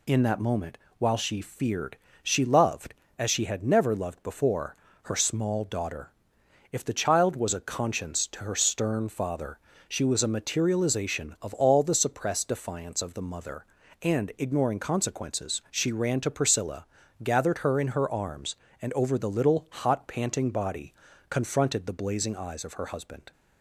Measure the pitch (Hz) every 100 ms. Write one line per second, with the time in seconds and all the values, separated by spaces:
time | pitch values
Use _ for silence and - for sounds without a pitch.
0 | - 131 120 107 113 117 82 - _ _
1 | 117 113 - 101 - - 127 95 69 -
2 | _ _ - - 120 143 139 - - -
3 | _ - 120 - 104 101 110 214 139 104
4 | 90 - - - 139 92 73 - _ _
5 | - 95 - 113 107 107 101 90 85 78
6 | - _ _ _ _ _ _ 127 - 110
7 | - 160 180 135 110 95 - - 117 -
8 | 85 76 - - 104 98 - - 110 110
9 | 110 - 92 82 71 - _ - _ -
10 | 131 120 117 110 - 160 170 180 175 110
11 | 98 - 76 - 104 - 135 139 147 165
12 | - - 104 95 - 117 - 87 85 -
13 | 90 87 90 87 78 71 - _ _ -
14 | 165 156 101 - 131 143 127 104 - 175
15 | 113 - 82 - - - _ - 127 113
16 | 120 127 139 - 139 - 85 69 - _
17 | _ _ 117 120 151 170 147 135 139 143
18 | 139 113 95 71 69 - _ _ 117 131
19 | 127 127 107 101 143 160 - - 123 139
20 | - - 120 135 131 107 98 87 71 _
21 | - - _ 135 113 139 139 110 90 92
22 | 101 104 107 95 90 80 80 - 90 82
23 | - 73 - _ _ _